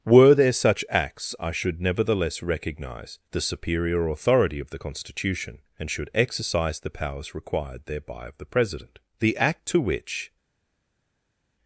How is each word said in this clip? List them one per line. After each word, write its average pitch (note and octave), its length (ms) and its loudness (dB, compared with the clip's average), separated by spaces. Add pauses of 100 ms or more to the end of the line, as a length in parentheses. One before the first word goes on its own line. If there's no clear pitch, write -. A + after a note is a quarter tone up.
Were B2+ 300 10
there C3+ 200 6
such - 360 2
acts, - 500 -4
I E2 120 -4
should E2 280 -4
nevertheless F#2 640 0
recognize D2+ 760 -8 (140)
the - 80 -2
superior E2+ 680 -2
authority E2+ 520 0
of C2+ 120 -10
the D2 80 -12
Constitution, - 800 -8 (180)
and D#2+ 140 -8
should - 240 -8
exercise E2 640 -2
the - 120 -10
powers C#2 440 -10
required C#2+ 520 -6
thereby A#1+ 420 -10
of - 80 -20
the - 80 -16
President. F#2 560 -4 (180)
The A2 180 2
act - 300 -2
to F3 140 2
which - 500 -4 (1400)